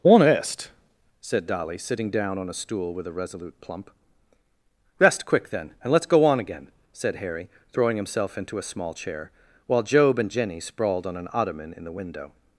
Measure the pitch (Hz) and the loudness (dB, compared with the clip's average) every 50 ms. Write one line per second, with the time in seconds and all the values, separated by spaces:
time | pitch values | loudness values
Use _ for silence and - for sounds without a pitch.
0 | - 170 220 226 151 151 135 87 - - - - - - _ _ _ _ _ _ | 10 10 10 10 10 6 4 4 0 -8 -10 -10 -14 -18 _ _ _ _ _ _
1 | _ _ _ _ - - 131 101 82 92 98 87 82 80 87 95 - - 127 113 | _ _ _ _ -8 -2 -2 -2 -2 -2 -6 -6 -6 -8 -8 -10 -6 -6 -6 -4
2 | 113 104 98 110 101 98 95 95 92 90 85 - - - 113 98 90 87 85 92 | -4 -2 -2 -2 -2 -2 -4 -6 -6 -8 -10 -10 -10 -8 -6 -6 -4 -6 -6 -8
3 | 85 87 82 90 90 87 - 87 87 82 _ _ - - 87 95 101 - _ _ | -10 -8 -8 -8 -8 -8 -10 -14 -14 -14 _ _ -14 -12 -12 -12 -14 -16 _ _
4 | _ _ _ _ _ _ _ _ _ _ _ _ _ _ _ _ _ _ _ _ | _ _ _ _ _ _ _ _ _ _ _ _ _ _ _ _ _ _ _ _
5 | 185 190 - - - - 156 127 - - - 90 78 76 - _ - 120 143 165 | 6 6 6 2 -2 0 0 0 0 -4 -8 -8 -8 -10 -18 _ -2 2 2 2
6 | - - 175 156 151 151 139 123 101 - 87 73 69 - _ _ _ _ _ - | 4 4 4 6 6 6 4 2 -2 -6 -10 -14 -14 -20 _ _ _ _ _ -6
7 | - 113 82 87 98 90 82 82 90 - _ _ _ _ - 131 120 117 113 107 | -6 -6 -4 -4 -8 -8 -8 -8 -10 -14 _ _ _ _ -2 0 0 2 0 -2
8 | 98 - - 113 101 95 - 107 92 - 110 101 - - - 98 87 82 82 - | -6 -4 -4 -4 -4 -4 -6 -10 -10 -6 -8 -8 -8 -8 -10 -8 -8 -8 -8 -8
9 | - 95 80 76 80 - _ _ _ _ _ _ _ - 123 120 110 104 135 147 | -10 -10 -10 -10 -12 -14 _ _ _ _ _ _ _ 0 0 0 2 4 4 6
10 | 147 139 127 120 110 98 101 123 117 101 82 85 - - _ - 113 104 92 90 | 6 6 4 2 -2 -2 -2 -4 -4 -4 -6 -10 -12 -14 _ -2 -2 0 0 -2
11 | 85 95 87 90 87 - - 117 110 95 80 78 78 80 85 82 85 82 82 98 | -4 -6 -8 -8 -10 -4 -2 -2 -2 -2 -4 -10 -12 -14 -14 -14 -14 -12 -12 -12
12 | 95 87 78 78 69 71 _ _ _ _ _ | -12 -12 -12 -12 -14 -14 _ _ _ _ _